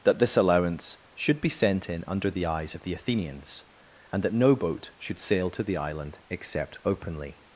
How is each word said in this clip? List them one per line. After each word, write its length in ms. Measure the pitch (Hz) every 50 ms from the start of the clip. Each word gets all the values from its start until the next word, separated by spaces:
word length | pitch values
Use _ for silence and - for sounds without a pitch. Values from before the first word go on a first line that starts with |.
| _
That 160 | 104 - -
this 160 | 120 117 -
allowance 600 | 117 98 90 87 87 87 87 85 80 - - - - - - -
should 280 | - - - 151 147
be 80 | - 165
sent 400 | - - - 101 95 95 - -
in 140 | 87 85 -
under 240 | - 92 98 92 98
the 140 | 92 95 87
eyes 280 | 82 80 80 78 78 -
of 100 | - -
the 100 | 92 85
Athenians, 720 | - - - 120 110 87 73 69 69 71 - - - - - - - - - - - - -
and 120 | - 101 92
that 100 | 92 104
no 220 | 117 123 135 139
boat 360 | - 98 82 80 - - - -
should 220 | - - - 90 -
sail 300 | - - 104 92 90 90
to 120 | - - 107
the 140 | 101 95
island 420 | 78 73 73 78 78 73 76 73 - _ _
except 500 | 90 - - - - 82 71 - - - -
openly. 580 | 101 98 - - 87 82 76 73 69 71 - - - -